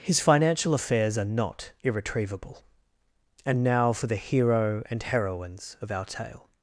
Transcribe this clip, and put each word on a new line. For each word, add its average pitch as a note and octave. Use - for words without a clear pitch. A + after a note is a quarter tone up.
His -
financial D#3+
affairs A2
are G#2
not G#2+
irretrievable. G#2
And B2+
now A#2+
for A#2
the A2+
hero A2+
and A2+
heroines F#2
of G#2+
our F#2+
tale. -